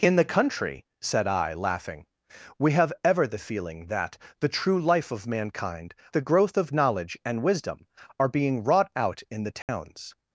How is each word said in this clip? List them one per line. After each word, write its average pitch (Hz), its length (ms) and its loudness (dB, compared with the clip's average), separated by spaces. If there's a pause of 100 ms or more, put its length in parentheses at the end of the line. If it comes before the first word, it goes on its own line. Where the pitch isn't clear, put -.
'In 180 120 6
the 175 100 6
country,' 104 580 -2 (160)
said 104 280 0
I, 87 260 0
laughing, 87 540 -6 (500)
'we 151 140 2
have 156 200 4 (120)
ever 170 240 4
the 110 100 -6
feeling 85 480 -8
that 90 320 -6 (220)
the 151 100 0
true 185 320 0
life 165 300 0
of 110 160 -8
mankind, 101 680 -6 (200)
the 156 80 2
growth 180 380 2
of 170 120 -2
knowledge 120 540 0
and 117 180 -4
wisdom, 143 440 -2 (320)
are 135 100 4
being 135 340 0
wrought 185 320 4
out 110 360 -2
in 107 120 -6
the 104 140 -6
towns. - 560 -10 (220)